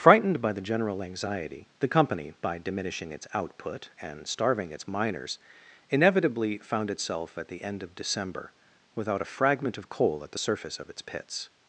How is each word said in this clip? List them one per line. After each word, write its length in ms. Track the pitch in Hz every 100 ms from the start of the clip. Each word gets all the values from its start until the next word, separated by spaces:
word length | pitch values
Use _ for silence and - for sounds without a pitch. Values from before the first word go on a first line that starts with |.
Frightened 400 | 165 220 202 151
by 100 | 113
the 140 | 101
general 380 | 95 113 110 95
anxiety, 640 | 90 92 104 101 73 69 98 _
the 100 | 131
Company, 460 | 160 151 87 73 -
by 160 | 95 85
diminishing 540 | 90 95 92 - 85
its 160 | 73 -
output 560 | 107 82 - 80 - - -
and 260 | 80 76 76
starving 440 | - 113 113 87
its 160 | 76 -
miners, 500 | 98 110 80 64 - - - - - _
inevitably 680 | 139 180 190 165 117 107 104
found 320 | - 110 104
itself 480 | 95 - 85 82 -
at 120 | 80
the 140 | 90
end 200 | 101 101
of 100 | 90
December 580 | - - 110 95 85 69 _ _ _ _
without 260 | - 107 98
a 100 | -
fragment 460 | - 135 139 131 107
of 120 | 95
coal 340 | - 113 76
at 80 | 73
the 80 | -
surface 420 | - 107 78 -
of 100 | -
its 120 | -
pits. 480 | - - - - - _